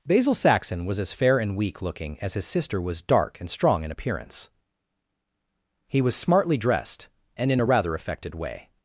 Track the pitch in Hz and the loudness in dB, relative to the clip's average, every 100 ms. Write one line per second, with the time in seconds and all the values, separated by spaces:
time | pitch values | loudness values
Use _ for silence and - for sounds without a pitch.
0 | - 202 254 240 165 113 - 87 90 101 | 2 2 4 4 4 4 0 -4 -2 -2
1 | 95 - 127 131 107 98 104 - 90 - | -4 0 2 2 0 -2 -4 -4 -8 -6
2 | 78 76 98 101 - 180 - 98 87 82 | -10 -6 -4 -2 0 -2 -2 -4 -4 -6
3 | - 123 - - 92 - 165 92 78 78 | 2 2 2 -6 -10 0 2 2 -2 -6
4 | 127 78 - - - _ _ _ _ _ | -6 -6 -6 -8 -8 _ _ _ _ _
5 | _ _ _ _ _ _ _ _ _ 139 | _ _ _ _ _ _ _ _ _ 0
6 | 127 - - 180 170 139 120 92 - - | 2 2 4 4 4 0 2 0 -2 -6
7 | - _ _ - 131 131 120 123 87 80 | -8 _ _ -4 0 2 4 2 2 -4
8 | - 82 80 80 76 50 - _ | -6 -8 -8 -8 -8 -10 -18 _